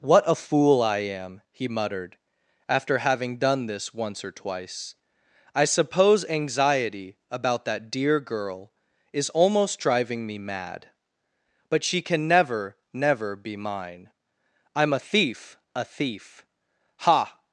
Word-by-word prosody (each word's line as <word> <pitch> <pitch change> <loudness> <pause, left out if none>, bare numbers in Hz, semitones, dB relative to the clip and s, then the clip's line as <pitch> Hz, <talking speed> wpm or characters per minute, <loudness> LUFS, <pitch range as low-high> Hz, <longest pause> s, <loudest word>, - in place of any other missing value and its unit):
"What 140 - +7
a 165 - +4
fool 145 -4 +4
I 110 -3 +2
am!" 95 -1 -7
he 130 - -5
muttered, 105 -6 -5 0.5
after 135 0 +1
having 125 -3 -1
done 135 -1 +1
this 100 -2 -7
once 110 -3 -6
or 100 - -8
twice. 90 0 -9 0.6
"I 145 - +4
suppose 175 +6 +4
anxiety 135 -10 0
about 125 -1 -2
that 110 0 -5
dear 145 +4 +2
girl 100 -6 -8 0.4
is 145 -2 -1
almost 200 +4 +3
driving 120 -6 0
me 105 -1 -8
mad. 95 -3 -9 0.8
But 155 -1 +1
she 180 +2 +1
can 160 -2 -1
never 115 - +3 0.2
never 125 -6 0
be 105 +1 -11
mine. 100 -2 -9 0.6
I'm 150 -1 +2
a 135 - +1
thief! 210 +9 0 0.2
a - - -2
thief! - - -7 0.5
Ha! - - +3
125 Hz, 135 wpm, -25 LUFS, 100-145 Hz, 0.8 s, What